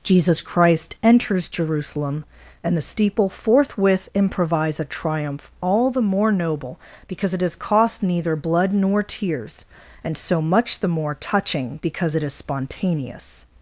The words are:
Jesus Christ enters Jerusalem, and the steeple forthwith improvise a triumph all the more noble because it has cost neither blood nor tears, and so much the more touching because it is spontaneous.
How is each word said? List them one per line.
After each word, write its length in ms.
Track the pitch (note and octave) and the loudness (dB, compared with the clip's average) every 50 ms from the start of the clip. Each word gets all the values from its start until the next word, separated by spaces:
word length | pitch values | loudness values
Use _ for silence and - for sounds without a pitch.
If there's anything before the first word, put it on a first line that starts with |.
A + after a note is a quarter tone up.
| _ | _
Jesus 380 | - F#3+ F3+ D3+ F3+ E3 - | 4 4 4 6 4 0 0
Christ 540 | - - - F3+ F3 E3+ E3+ D#3+ - - - _ - | -2 -2 2 4 4 4 4 2 -2 -10 -10 _ 4
enters 440 | A3+ A#3 A#3+ - - G3+ F#3 E3 | 6 6 6 4 2 -2 -2 -2
Jerusalem, 760 | - - - E3 D#3 D#3+ D3+ D3 - - D3 D3 C#3 C#3+ D3+ D3 _ - - - - - _ - | -4 -4 -4 -2 0 -2 -2 -4 -4 -4 -4 -4 -4 -4 -6 -8 _ -20 -20 -20 -20 -20 _ -2
and 120 | E3+ E3+ | -2 0
the 60 | D#3+ | 0
steeple 480 | - - - - G#3+ G3+ - - G3 F#3+ | -2 -4 0 0 0 2 2 2 0 0
forthwith 800 | - - - A3 A3 C#4 C#4+ - - - G3 G3 F#3+ F#3+ - - _ | -2 -4 2 4 4 4 4 2 0 0 2 2 2 2 -2 -4 _
improvise 640 | G3+ G3 F#3+ - - F3 D#3+ E3+ D#3 D#3 D#3+ D3+ - | 0 0 0 0 -2 0 0 2 0 0 -2 -2 -4
a 60 | D3+ | -6
triumph 680 | - - - - D#3+ D#3 D#3 D3 D3 C#3 C#3+ - - _ - | -6 -8 -6 -4 -2 -2 -2 -4 -6 -6 -8 -12 -18 _ -6
all 300 | - F3+ G3 A3 B3 C4 | -2 0 2 2 2 0
the 100 | B3 C4 | 0 0
more 300 | A3+ G3+ F#3+ G3 G#3+ A3 | 0 0 2 2 2 2
noble 480 | G#3 F#3 E3+ E3 D#3 C#3+ C#3+ B2 C#3+ _ - - - - - | 2 2 0 0 -2 -4 -6 -12 -12 _ -20 -20 -20 -20 -14
because 260 | - F#3 - - F#3 F#3 | -14 -6 -4 -2 -2 0
it 60 | F3 | 0
has 140 | F3+ E3+ - | -2 -2 -2
cost 460 | - - - G#3 G#3+ A3+ A3+ - - | -6 -4 2 4 4 4 2 0 -2
neither 340 | G#3 F3+ F3+ F3 D3+ E3+ D#3+ | 0 0 0 0 0 -2 -2
blood 380 | D3+ - E3 E3 E3+ F#3 G3 G3+ | -2 0 0 2 2 2 2 2
nor 300 | G3+ F#3+ F#3+ G3+ G#3 G3+ | 2 2 2 2 0 0
tears, 640 | - - - G#3 F3+ D#3 B2+ G#2+ - - - - _ - - - - - - | -2 -6 -4 -2 -2 -2 -4 -6 -10 -14 -16 -18 _ -20 -20 -20 -20 -20 -8
and 140 | - D3+ D#3 | -6 -6 -6
so 240 | - - - F3+ E3 | -4 -2 0 0 0
much 400 | D#3 D#3+ E3+ A3 A#3 - - - | 2 2 2 2 2 0 -2 -2
the 80 | - F3 | 0 -2
more 260 | E3+ D#3+ D#3 D3 D3 | 0 -2 -2 -4 -6
touching 680 | - - - - G3+ - - - D3+ B2+ A#2 C#3 - | -6 -4 0 0 0 0 0 -4 -2 -4 -4 -8 -4
because 320 | - E3 - - F#3 D#3+ D3 | -6 -6 -2 0 -2 0 0
it 80 | D#3+ | 0
is 120 | D3+ C#3+ - | -2 -2 -6
spontaneous. 1120 | - - - C#3+ C3+ C3 C#3 - - - F#3 E3+ D3+ C3 - - - - - - - - _ _ - | -6 -6 -6 -4 -4 -4 -6 -6 -2 -2 0 0 -2 -4 -6 -8 -10 -10 -10 -10 -12 -14 _ _ -20